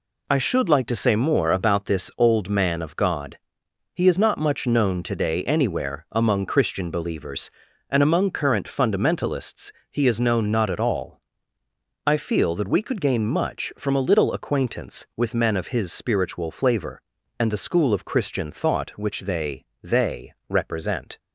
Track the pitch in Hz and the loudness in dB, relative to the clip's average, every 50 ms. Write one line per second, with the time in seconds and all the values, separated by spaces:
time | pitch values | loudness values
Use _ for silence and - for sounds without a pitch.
0 | _ _ _ _ _ _ 139 135 - - - 254 240 175 156 135 123 - 120 107 | _ _ _ _ _ _ -2 0 0 2 2 2 4 4 4 2 4 0 -2 0
1 | - 127 107 107 127 160 151 101 82 80 87 95 101 110 101 101 - - 101 92 | 2 2 2 2 2 2 2 2 4 2 2 2 2 2 2 2 2 0 0 0
2 | - - - - 120 117 113 110 92 92 104 101 95 87 85 82 82 80 - - | 0 -4 0 4 4 4 4 2 0 0 0 0 2 0 0 -2 -6 -8 -2 -2
3 | 107 92 85 73 71 71 - - _ _ _ _ _ _ _ _ _ _ _ - | 0 0 0 -2 -6 -10 -14 -18 _ _ _ _ _ _ _ _ _ _ _ 2
4 | 175 185 175 180 214 220 - - 156 151 139 - - 123 117 120 107 98 92 90 | 4 4 4 4 2 0 0 0 0 0 0 0 0 2 4 4 4 2 0 -2
5 | 85 - 101 82 92 82 80 90 - - 147 165 143 98 82 82 71 69 69 71 | -4 -6 -2 -2 0 0 0 -2 0 0 2 2 2 0 0 -2 -4 -4 -6 -8
6 | - _ - 113 117 113 101 98 98 - - 147 123 - - 101 92 85 82 87 | -12 _ -2 0 2 2 2 0 0 2 2 2 2 2 -2 -4 -4 -2 -4 -4
7 | 82 85 82 76 73 73 69 - - - _ _ _ _ _ _ _ _ - 143 | -4 -4 -6 -6 -8 -8 -8 -8 -8 -8 _ _ _ _ _ _ _ _ 2 2
8 | 143 151 165 180 202 190 - - 147 139 120 101 - - - - 131 113 98 92 | 4 4 4 2 2 0 -2 -2 0 0 0 0 -2 -4 -2 0 0 0 0 0
9 | 107 147 175 - - 82 76 69 - - - - - - _ _ _ _ _ 147 | 0 0 0 0 -2 -4 -4 -4 -6 -8 -10 -10 -14 -14 _ _ _ _ _ 2
10 | 139 127 110 107 123 120 117 117 107 104 107 113 110 98 90 82 113 123 92 67 | 2 2 2 2 2 2 2 2 2 2 2 0 0 0 0 0 0 0 0 -2
11 | 65 67 - _ _ _ _ _ _ _ _ _ _ _ _ _ _ _ _ _ | -6 -10 -16 _ _ _ _ _ _ _ _ _ _ _ _ _ _ _ _ _
12 | _ 147 151 147 - - 233 175 101 85 85 92 104 95 139 196 220 - 262 190 | _ 0 0 0 0 0 2 2 2 2 2 -2 -2 0 0 0 0 -2 -6 -2
13 | 147 139 127 113 107 107 147 185 131 67 - - - - - - - 139 139 139 | 0 0 2 2 0 0 0 -2 -2 -4 -4 -8 -10 -10 -10 -6 -2 0 0 0
14 | 131 143 202 214 156 113 - - - - 147 139 131 120 - - 69 60 - - | 2 4 4 4 4 2 0 -6 -4 -2 0 0 0 -2 -4 -8 -8 -6 -6 -6
15 | - _ _ - 120 113 - 117 117 113 104 95 87 - - 120 101 87 - - | -6 _ _ -2 -2 0 0 0 2 2 2 0 -2 -2 -2 -2 -2 -2 -4 -4
16 | - 127 110 98 92 - - - 85 80 - - 131 127 120 101 80 71 67 - | -2 0 0 0 0 0 -2 -6 -6 -6 -4 0 0 2 2 0 -2 -6 -10 -12
17 | _ _ _ _ _ _ _ _ 113 110 104 101 - - - 175 156 127 104 92 | _ _ _ _ _ _ _ _ -2 -2 0 -2 -4 0 2 2 4 4 2 0
18 | - - - 127 - - - - 82 76 76 - - 160 120 76 71 - - - | -2 0 0 0 0 0 -4 -6 -6 -6 -6 -2 -2 0 0 0 -4 -6 -8 -4
19 | 104 104 - - 95 95 92 82 78 73 69 64 _ _ _ _ - 87 113 127 | -4 -4 -4 -4 -4 -2 -2 -2 -2 -4 -6 -8 _ _ _ _ -4 0 0 0
20 | 120 90 69 62 62 - _ _ _ _ 98 95 85 _ 82 80 80 101 95 69 | 2 0 -4 -6 -10 -16 _ _ _ _ -2 -2 -2 _ -6 -4 -2 -2 -4 -4
21 | 65 - - _ _ _ | -6 -12 -20 _ _ _